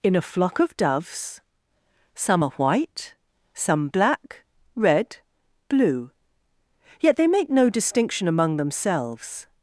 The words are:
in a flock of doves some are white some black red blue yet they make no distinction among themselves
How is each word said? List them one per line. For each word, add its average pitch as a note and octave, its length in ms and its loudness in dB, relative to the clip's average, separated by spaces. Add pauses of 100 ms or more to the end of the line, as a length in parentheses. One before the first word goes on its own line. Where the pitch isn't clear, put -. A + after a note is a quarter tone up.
in F#3 120 2
a F3 60 2
flock - 380 -2
of E4 180 0
doves - 640 -4 (720)
some F3+ 280 0
are C#3+ 100 0
white D#3+ 640 -2 (380)
some D3+ 360 -2
black - 560 -2 (320)
red G3+ 400 2 (500)
blue C#3 440 0 (920)
yet D#4 160 4
they E4 100 2
make F4+ 220 2
no C4 200 4
distinction G#3+ 600 -2
among E3 260 2
themselves C#3+ 920 -4 (160)